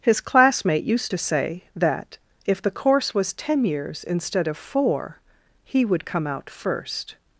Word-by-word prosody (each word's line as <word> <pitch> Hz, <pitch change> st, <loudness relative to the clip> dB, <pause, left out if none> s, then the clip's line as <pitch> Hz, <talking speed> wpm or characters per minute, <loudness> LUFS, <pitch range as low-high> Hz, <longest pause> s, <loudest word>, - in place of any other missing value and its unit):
His 225 Hz, -4 st, +4 dB
classmate 255 Hz, -, +5 dB
used 230 Hz, -2 st, -1 dB
to 185 Hz, -, -2 dB
say 165 Hz, +2 st, -2 dB
that, -, -, -1 dB, 0.3 s
if 195 Hz, -1 st, 0 dB
the 205 Hz, -, +1 dB
course 270 Hz, +6 st, +2 dB
was 195 Hz, -2 st, 0 dB
ten 300 Hz, -4 st, 0 dB
years 150 Hz, -5 st, -3 dB
instead 175 Hz, 0 st, -1 dB
of 155 Hz, 0 st, -3 dB
four, 280 Hz, 0 st, -1 dB, 0.4 s
he 260 Hz, -2 st, +2 dB
would 180 Hz, -6 st, -1 dB
come 170 Hz, -4 st, -3 dB
out 140 Hz, -1 st, -6 dB
first. -, -, -5 dB
190 Hz, 160 wpm, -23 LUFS, 165-255 Hz, 0.4 s, classmate